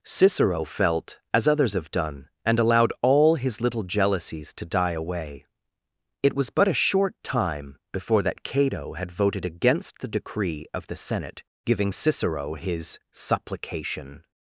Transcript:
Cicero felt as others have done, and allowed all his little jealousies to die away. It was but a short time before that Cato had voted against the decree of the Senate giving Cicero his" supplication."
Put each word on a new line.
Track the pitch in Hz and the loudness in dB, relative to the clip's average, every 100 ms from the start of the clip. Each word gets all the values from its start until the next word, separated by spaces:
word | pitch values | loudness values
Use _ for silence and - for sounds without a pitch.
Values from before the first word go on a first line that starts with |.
Cicero | - - 190 - 110 82 | 2 4 6 4 2 0
felt | 80 - 92 82 - - _ | -4 2 2 2 -4 -20 _
as | 113 113 | 0 2
others | 151 120 | 2 2
have | 95 78 | 0 -2
done, | 90 80 71 65 _ | -4 -4 -6 -16 _
and | 110 117 | 0 2
allowed | 113 117 117 - | 4 4 4 2
all | 127 143 156 | 4 6 6
his | 160 127 110 | 4 -2 0
little | 120 117 | 0 -2
jealousies | 92 104 101 95 - 78 76 | -2 2 2 2 -2 -6 -8
to | - | -8
die | 85 98 90 | -2 0 0
away. | 82 82 87 76 71 _ _ _ _ _ _ _ _ | -2 -4 -4 -6 -12 _ _ _ _ _ _ _ _
It | 139 | 0
was | 135 131 | 0 -2
but | - 202 | 2 2
a | |
short | 143 - 196 196 - | 2 0 0 0 -4
time | - 127 90 76 71 71 _ | -4 -2 0 -4 -8 -16 _
before | 95 - 110 | -10 2 2
that | 90 - | 2 -4
Cato | - 139 139 85 71 | -4 0 0 -2 -6
had | 78 90 | -8 -8
voted | 87 101 98 | 0 0 0
against | 87 87 120 165 - - | -6 0 2 2 -4 -6
the | 120 | -6
decree | 104 - - 95 76 - | -6 -4 -2 -2 -2 -6
of | 92 - | -10 -6
the | |
Senate | 85 - 104 76 - _ _ - | -4 -2 -2 -6 -12 _ _ -2
giving | 101 101 | 0 2
Cicero | 98 156 147 92 76 71 | 2 4 2 2 -2 -6
his" | 78 90 85 80 - _ | -6 -4 -2 -2 -4 _
supplication." | - - 104 - 95 - 85 73 - 69 76 _ _ | -6 -2 -2 -4 -10 -8 -8 -6 -10 -10 -16 _ _